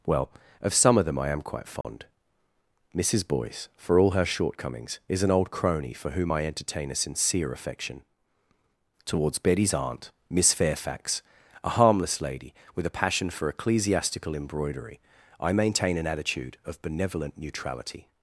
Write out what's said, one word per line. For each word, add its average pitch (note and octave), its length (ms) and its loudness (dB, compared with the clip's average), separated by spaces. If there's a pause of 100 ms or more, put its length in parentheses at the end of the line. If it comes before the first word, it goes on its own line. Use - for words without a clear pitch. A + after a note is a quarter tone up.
Well, C#2 260 2 (300)
of G2+ 120 0
some B2 240 8
of F#2 80 4
them C#2+ 140 -2
I C#2 100 0
am D2 120 -2
quite - 260 -8
fond. - 380 -10 (880)
Missus F2+ 300 2
Boyce, A#1+ 540 -4
for F2 220 4
all F#2+ 120 8
her F#2 140 2
shortcomings, - 840 -4
is F#2+ 160 0
an F#2+ 80 4
old F#2+ 200 4
crony D2+ 420 0
for - 180 -8
whom E2+ 220 0
I D#2 140 0
entertain D2+ 440 -6
a C2+ 60 -8
sincere D2 560 -2
affection. - 520 -10 (1040)
Towards D2+ 340 0
Betty's F#2+ 340 4
aunt, B1+ 380 -4 (180)
Miss F2+ 240 4
Fairfax, - 680 -2 (420)
a F2 60 -2
harmless G#2 520 4
lady C2 320 -8 (220)
with E2+ 100 -4
a E2+ 100 -2
passion F#2+ 340 0
for D#2+ 200 -4
ecclesiastical G2 840 0
embroidery, C#2+ 640 -6 (400)
I F2 140 2
maintain G#2 440 2
an E2 100 -2
attitude D2+ 580 -4
of D2+ 160 -10
benevolent D#2+ 560 -4
neutrality. - 720 -10 (140)